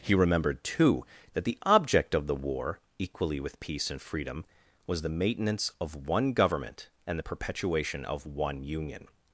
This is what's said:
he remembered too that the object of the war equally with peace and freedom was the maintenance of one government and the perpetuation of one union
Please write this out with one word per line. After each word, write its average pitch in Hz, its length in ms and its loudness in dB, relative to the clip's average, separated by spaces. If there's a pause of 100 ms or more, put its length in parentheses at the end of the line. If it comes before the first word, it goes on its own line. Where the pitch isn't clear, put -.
he 101 140 4
remembered 85 480 4
too 113 420 2 (280)
that 92 120 -2
the 120 180 -2
object 180 520 4
of 73 120 0
the 73 80 2
war 67 440 -4 (180)
equally 82 420 -2
with - 200 -8
peace - 320 -6
and 69 100 -8
freedom 73 440 -6 (420)
was 87 140 -2
the 80 80 -2
maintenance 104 720 0
of 76 280 -6
one 120 260 2
government 85 560 0 (160)
and 82 140 -2
the 80 40 -4
perpetuation 80 840 -2
of 73 200 -6
one 71 380 -4
union 76 420 -6 (280)